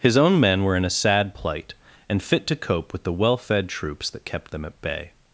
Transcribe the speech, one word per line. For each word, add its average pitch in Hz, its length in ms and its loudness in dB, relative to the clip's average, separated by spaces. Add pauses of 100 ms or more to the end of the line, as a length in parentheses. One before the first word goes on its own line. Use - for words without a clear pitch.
His 123 160 4
own 170 220 6
men 98 240 4
were 95 120 2
in 92 80 0
a 90 60 0
sad 101 460 0
plight, - 400 -8 (340)
and 101 160 0
fit - 220 0
to 156 100 -2
cope - 380 -4
with - 100 -10
the 87 80 -4
well 110 240 2
fed 101 320 -2
troops - 440 -8
that - 120 -16
kept - 260 -10
them 78 140 -8
at 76 160 -14
bay. 76 320 -8 (220)